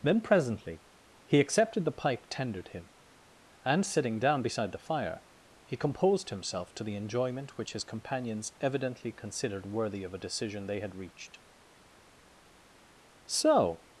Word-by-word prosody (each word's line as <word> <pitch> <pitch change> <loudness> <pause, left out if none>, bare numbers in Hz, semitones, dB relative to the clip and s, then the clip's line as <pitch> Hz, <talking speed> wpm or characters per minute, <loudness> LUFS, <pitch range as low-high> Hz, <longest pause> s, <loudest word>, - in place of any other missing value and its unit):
Then, 180 +10 +5
presently, 115 - +2 0.4
he 145 - +7
accepted 220 - +4
the 155 - +2
pipe 120 - -1
tendered 110 -10 -5
him, - - -13 0.7
and, 145 +10 +4
sitting 150 - +1
down 145 +3 +4
beside 120 -2 -1
the - - -8
fire, - - -3 0.4
he - - -7
composed 185 +6 +3
himself 95 -3 -5
to - - -7
the 110 -2 -5
enjoyment 125 +6 -3
which 115 - -6
his 110 - -3
companions 110 -1 -5
evidently 130 -4 -2
considered 100 -3 -5
worthy 100 -1 -3
of 95 0 -9
a 95 - -9
decision 105 -3 -4
they 100 0 -3
had 95 -2 -8
reached. 95 -2 -13 1.9
"So 80 0 +5
115 Hz, 140 wpm, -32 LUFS, 100-140 Hz, 1.9 s, he